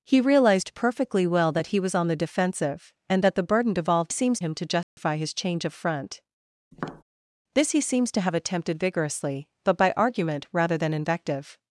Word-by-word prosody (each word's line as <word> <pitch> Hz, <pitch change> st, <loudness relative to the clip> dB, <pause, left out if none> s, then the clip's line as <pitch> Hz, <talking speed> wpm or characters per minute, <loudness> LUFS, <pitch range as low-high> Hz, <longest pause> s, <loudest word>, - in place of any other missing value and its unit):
He 265 Hz, -1 st, +5 dB
realized 245 Hz, -9 st, +5 dB
perfectly 235 Hz, -6 st, 0 dB
well 170 Hz, -2 st, +3 dB
that 160 Hz, 0 st, -2 dB
he 205 Hz, -, +1 dB
was 190 Hz, 0 st, -2 dB
on 175 Hz, -2 st, +2 dB
the 165 Hz, -, +1 dB
defensive, 170 Hz, -2 st, -3 dB, 0.2 s
and 190 Hz, 0 st, +2 dB
that 195 Hz, -2 st, +4 dB
the 190 Hz, -, +1 dB
burden 220 Hz, +4 st, +2 dB
devolved 170 Hz, -2 st, +1 dB
seems 250 Hz, -2 st, +1 dB
him 160 Hz, -4 st, -4 dB
to 175 Hz, -, -6 dB
justify 165 Hz, -2 st, -2 dB
his 155 Hz, -1 st, -4 dB
change 175 Hz, -3 st, -3 dB
of 155 Hz, -, -4 dB
front. 160 Hz, -6 st, -5 dB, 1.3 s
This 285 Hz, +2 st, +3 dB
he 305 Hz, -, +3 dB
seems 250 Hz, -3 st, +1 dB
to 215 Hz, -, +1 dB
have 185 Hz, -2 st, -1 dB
attempted 170 Hz, -1 st, -3 dB
vigorously, 155 Hz, -5 st, -3 dB, 0.2 s
but 190 Hz, -3 st, +3 dB
by 185 Hz, 0 st, +4 dB
argument 190 Hz, -, 0 dB
rather 170 Hz, -1 st, +1 dB
than 160 Hz, -1 st, -1 dB
invective. 155 Hz, -2 st, -4 dB
175 Hz, 185 wpm, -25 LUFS, 160-200 Hz, 1.3 s, He